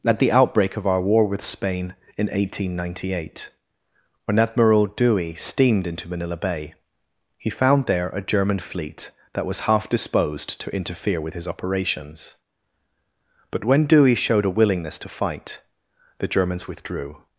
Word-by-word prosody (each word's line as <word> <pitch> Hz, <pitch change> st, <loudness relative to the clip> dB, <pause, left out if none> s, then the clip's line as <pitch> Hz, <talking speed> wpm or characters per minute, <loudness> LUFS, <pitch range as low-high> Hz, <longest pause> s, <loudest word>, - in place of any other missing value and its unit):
At -, -, +2 dB
the -, -, +3 dB
outbreak 100 Hz, -1 st, +3 dB
of 105 Hz, -2 st, -4 dB
our 95 Hz, -1 st, +2 dB
war 105 Hz, +3 st, +3 dB
with 100 Hz, 0 st, -4 dB
Spain 90 Hz, -1 st, +2 dB, 0.2 s
in 105 Hz, -, -1 dB
eighteen 95 Hz, -2 st, 0 dB
ninety 90 Hz, +2 st, -3 dB
eight, 80 Hz, -3 st, -4 dB, 0.7 s
when 105 Hz, +2 st, +1 dB
Admiral 115 Hz, -2 st, +4 dB
Dewey 100 Hz, -6 st, 0 dB
steamed 110 Hz, 0 st, +4 dB
into 85 Hz, 0 st, -4 dB
Manila 85 Hz, -1 st, -6 dB
Bay, 85 Hz, -5 st, -5 dB, 0.6 s
he -, -, -4 dB
found 135 Hz, 0 st, +2 dB
there 90 Hz, 0 st, 0 dB
a 100 Hz, 0 st, -7 dB
German 100 Hz, -1 st, 0 dB
fleet 80 Hz, -4 st, -4 dB, 0.2 s
that -, -, -4 dB
was -, -, +2 dB
half 110 Hz, 0 st, +2 dB
disposed 75 Hz, -1 st, +2 dB
to -, -, -9 dB
interfere 90 Hz, -1 st, -3 dB
with 80 Hz, 0 st, -7 dB
his 85 Hz, 0 st, -7 dB
operations. 90 Hz, -5 st, -3 dB, 1.1 s
But -, -, -5 dB
when 140 Hz, +5 st, +4 dB
Dewey 145 Hz, -5 st, +6 dB
showed 105 Hz, -2 st, +3 dB
a 95 Hz, -, -2 dB
willingness 95 Hz, -8 st, +2 dB
to -, -, -7 dB
fight, -, -, -4 dB, 0.6 s
the -, -, -3 dB
Germans 90 Hz, -1 st, 0 dB
withdrew. 70 Hz, +2 st, -9 dB
95 Hz, 155 wpm, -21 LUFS, 90-105 Hz, 1.1 s, Dewey